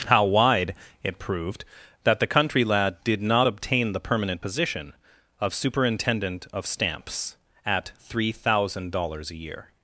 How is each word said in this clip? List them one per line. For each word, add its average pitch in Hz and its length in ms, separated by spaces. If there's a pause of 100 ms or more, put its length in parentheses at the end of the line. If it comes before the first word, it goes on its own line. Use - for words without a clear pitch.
How 110 180
wide 104 500 (280)
it 95 160
proved 90 460 (380)
that 113 160
the 117 80
country 147 360
lad 101 400
did 107 180
not 117 260
obtain 117 460
the 92 80
permanent 98 420
position 95 540 (460)
of 98 140
superintendent 110 1000
of 98 120
stamps, - 720 (280)
at 98 340
three 110 340
thousand 101 600
dollars 80 380
a 80 60
year! - 340 (120)